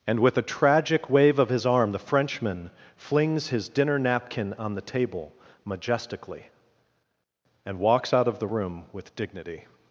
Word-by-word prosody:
And 110 +2 0
with 130 +2 +4
a - - +4
tragic 155 +1 +2
wave 140 +1 +6
of 130 -4 +4
his 125 -1 -1
arm 125 -4 +3
the 100 - -5
Frenchman 120 -11 -2 0.2
flings 155 +1 -1
his 115 -7 -3
dinner 140 0 +1
napkin 120 -5 -2
on 110 -2 -6
the 95 - -7
table 125 +2 -5 0.3
majestically, 115 +5 -6 1.2
and 95 -1 -9
walks 115 +7 +2
out 125 -1 +4
of 115 -4 -2
the 110 - -4
room 95 -6 -5
with - - -15
dignity. - - -10
125 Hz, 160 wpm, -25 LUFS, 105-140 Hz, 1.2 s, wave